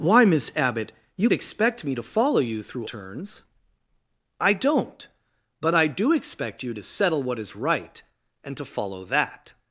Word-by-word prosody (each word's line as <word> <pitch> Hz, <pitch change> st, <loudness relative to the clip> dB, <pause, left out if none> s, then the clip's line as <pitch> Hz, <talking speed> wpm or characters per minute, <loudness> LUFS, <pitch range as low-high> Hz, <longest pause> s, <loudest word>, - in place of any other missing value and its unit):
Why, 225 Hz, +10 st, +7 dB
Miss 155 Hz, -, +4 dB
Abbott, 125 Hz, -7 st, -1 dB, 0.2 s
you 225 Hz, +6 st, +2 dB
expect 230 Hz, -4 st, +2 dB
me 140 Hz, -, -2 dB
to 120 Hz, -, -4 dB
follow 240 Hz, -, +1 dB
you 110 Hz, -4 st, -2 dB
through 120 Hz, +1 st, -9 dB
turns" 105 Hz, -, -9 dB, 1.0 s
"I 195 Hz, -, +5 dB
don't! 275 Hz, +9 st, -1 dB, 0.5 s
But 165 Hz, +2 st, +1 dB
I 160 Hz, -2 st, +5 dB
do 215 Hz, -, +1 dB
expect 310 Hz, -, -1 dB
you 120 Hz, -2 st, -5 dB
to 105 Hz, -, -10 dB
settle 160 Hz, -, +2 dB
what 125 Hz, -1 st, -3 dB
is 110 Hz, -3 st, -8 dB
right -, -, -2 dB, 0.4 s
and -, -, -9 dB
to -, -, -5 dB
follow 95 Hz, -2 st, -7 dB
that. -, -, -2 dB
150 Hz, 165 wpm, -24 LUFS, -, 1.0 s, Why